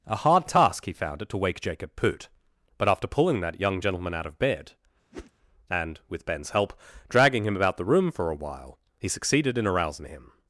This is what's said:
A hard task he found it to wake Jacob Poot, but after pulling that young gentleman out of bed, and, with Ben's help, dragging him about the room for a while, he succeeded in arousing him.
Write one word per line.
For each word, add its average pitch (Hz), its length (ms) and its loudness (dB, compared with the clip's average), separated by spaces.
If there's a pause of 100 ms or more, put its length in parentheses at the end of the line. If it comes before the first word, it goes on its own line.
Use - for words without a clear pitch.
A 110 80 -2
hard 170 320 4
task - 380 2
he 92 80 -6
found 76 280 -6
it 104 80 -10
to 107 80 -6
wake 92 240 0
Jacob - 340 -8
Poot, - 320 -2 (500)
but 101 120 2
after - 180 2
pulling 147 340 2
that 85 180 -4
young 95 200 2
gentleman 90 360 -2
out 82 100 -6
of 78 140 -12
bed, - 320 -2 (960)
and, 82 400 -4
with 85 160 -10
Ben's 76 260 -6
help, 104 220 2 (360)
dragging 127 360 4
him 104 120 0
about 92 200 2
the 92 80 -6
room 170 260 2
for 85 200 -4
a 78 60 -4
while, 69 420 -12 (200)
he 98 100 -6
succeeded 139 500 0
in 110 80 0
arousing 85 400 0
him. 67 260 -18 (160)